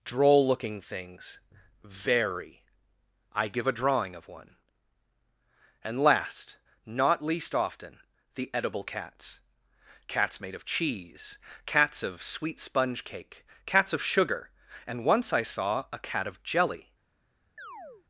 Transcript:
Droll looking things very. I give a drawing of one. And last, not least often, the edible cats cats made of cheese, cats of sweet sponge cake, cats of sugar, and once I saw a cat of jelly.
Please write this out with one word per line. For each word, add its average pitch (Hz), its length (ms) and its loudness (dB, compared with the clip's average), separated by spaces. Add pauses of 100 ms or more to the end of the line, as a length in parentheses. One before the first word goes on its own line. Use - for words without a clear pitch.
Droll 139 440 6
looking 110 340 0
things 92 580 -10 (440)
very. 98 800 -2 (720)
I 107 140 0
give 113 200 -2
a 131 40 2
drawing 117 440 0
of 85 120 -16
one. - 280 -18 (1300)
And 120 180 -2
last, 131 560 2 (280)
not 135 380 2
least 160 320 -4
often, 98 440 -2 (360)
the 127 180 -4
edible 107 300 -2
cats - 560 -10 (680)
cats 107 340 0
made 95 120 -8
of 92 120 -12
cheese, 110 720 -4 (280)
cats - 380 2
of 92 180 -6
sweet - 380 -6
sponge 127 460 0
cake, - 400 -14 (200)
cats - 280 2
of 156 100 -4
sugar, - 460 2 (360)
and 117 200 -6
once 214 260 4
I 127 100 4
saw 110 520 -2
a 117 60 -10
cat 98 280 -4
of 98 160 -10
jelly. 151 460 0 (1200)